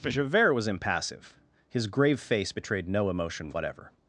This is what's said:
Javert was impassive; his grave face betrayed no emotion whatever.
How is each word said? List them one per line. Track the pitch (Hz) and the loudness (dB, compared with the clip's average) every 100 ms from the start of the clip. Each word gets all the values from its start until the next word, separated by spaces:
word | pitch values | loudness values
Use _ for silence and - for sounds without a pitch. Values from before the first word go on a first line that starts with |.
| 147 | 0
Javert | 127 139 196 226 | 0 2 4 4
was | 123 107 | 4 0
impassive; | 92 107 87 - - - _ _ _ _ | -2 0 0 -2 -10 -18 _ _ _ _
his | 123 | -4
grave | 110 127 143 135 | -2 2 4 2
face | - 110 95 | 0 0 0
betrayed | - - 98 87 | -6 -4 -4 -2
no | 98 101 | 0 0
emotion | 90 85 - 78 | -2 -4 -6 -8
whatever. | 80 76 - - _ | -6 -6 -8 -20 _